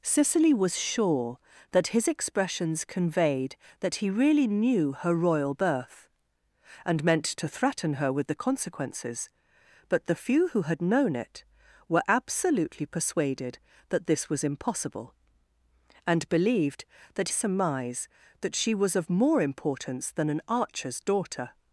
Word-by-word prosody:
Cicely 310 +1 +5
was 190 -8 +1
sure 140 - 0 0.3
that 180 0 +4
his 230 +5 +2
expressions 185 - -1
conveyed 155 -7 0 0.3
that 185 -3 -1
he 205 -2 -1
really 275 +6 +4
knew 205 - +2
her 170 +4 0
royal 160 -5 +2
birth, 150 -5 -2 0.8
and 165 -3 0
meant 165 -3 +4
to 165 - -2
threaten 175 - -1
her 135 -1 0
with 140 +1 -2
the 155 - -2
consequences, 145 - -4 0.6
but - - +1
the 170 - +1
few 300 - +2
who 215 - 0
had 165 +1 -3
known 240 +11 +3
it - - -9 0.4
were - - +3
absolutely 280 - +1
persuaded 140 -6 -2 0.3
that - - -2
this 160 -2 +1
was 150 -2 -1
impossible, 145 -2 -4 0.9
and 165 -3 +2
believed 170 - +2 0.3
that 195 -3 -1
surmise 155 - -1 0.3
that - - -4
she 225 -1 +2
was 200 -2 +1
of 180 -4 -1
more 260 - +4
importance 135 -2 -3
than 155 -3 -1
an 150 +1 -2
archer's 225 - -2
daughter. 185 -11 -2
170 Hz, 140 wpm, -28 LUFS, 145-210 Hz, 0.9 s, Cicely